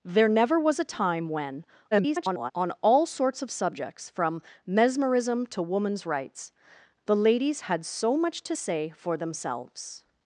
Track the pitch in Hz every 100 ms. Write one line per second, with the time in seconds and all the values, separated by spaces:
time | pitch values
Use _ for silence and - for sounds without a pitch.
0 | 180 185 220 214 240 330 311 302 330 -
1 | 190 165 165 156 143 135 - _ _ 208
2 | 190 302 196 180 123 175 180 - 208 262
3 | 320 - 262 254 254 - 180 170 123 -
4 | - - 160 165 - - - 196 247 262
5 | 269 247 233 240 247 - 170 196 208 202
6 | 170 143 135 - - _ _ - _ _
7 | - 208 214 233 277 294 - 170 165 -
8 | 226 294 339 - - 320 - 165 156 160
9 | 175 160 165 156 151 123 123 - - -
10 | _ _